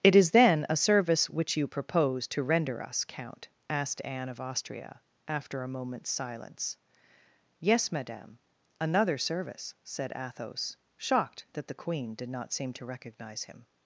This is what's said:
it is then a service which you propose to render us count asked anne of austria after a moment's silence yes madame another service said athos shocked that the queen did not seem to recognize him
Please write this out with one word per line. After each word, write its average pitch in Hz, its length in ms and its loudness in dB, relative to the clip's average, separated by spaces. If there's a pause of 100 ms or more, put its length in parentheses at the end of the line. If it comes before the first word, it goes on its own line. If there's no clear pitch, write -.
it 190 120 10
is 185 160 10
then 196 360 8
a 160 80 0
service 170 540 2
which 156 260 -2
you 147 120 0
propose 135 600 0
to - 140 -4
render 135 400 0
us - 240 -6
count - 440 -14 (200)
asked 143 340 -2
anne 131 260 -6
of 123 120 -10
austria 123 600 -8 (260)
after 143 340 -4
a 127 60 -6
moment's 127 420 -8
silence - 680 -8 (840)
yes 220 320 2
madame 117 480 -8 (400)
another 165 380 2
service - 680 -6
said - 320 -6
athos - 600 -8 (200)
shocked - 560 0
that 147 140 -8
the 131 80 -8
queen 131 400 -6
did 123 140 -8
not 127 220 -6
seem 127 220 -4
to - 120 -12
recognize 113 580 -10
him - 220 -16 (200)